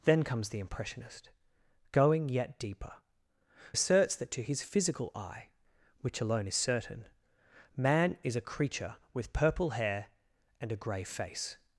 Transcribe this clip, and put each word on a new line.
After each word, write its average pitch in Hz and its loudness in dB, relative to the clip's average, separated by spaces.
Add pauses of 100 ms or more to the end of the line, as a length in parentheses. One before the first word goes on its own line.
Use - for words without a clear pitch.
Then 160 6
comes 117 -2
the 110 -6
Impressionist, - -10 (600)
going 151 6
yet 127 -2
deeper, - -8 (760)
asserts - 4
that - -8
to 123 -4
his 139 -2
physical 170 0
eye, 101 -10 (520)
which - -4
alone 110 0
is 92 -4
certain, 117 -2 (680)
man 156 4
is 123 0
a 117 0
creature - -4 (160)
with 120 -6
purple 156 2
hair 104 -2 (520)
and 113 -6
a 110 -2
grey 98 -6
face. - -8 (200)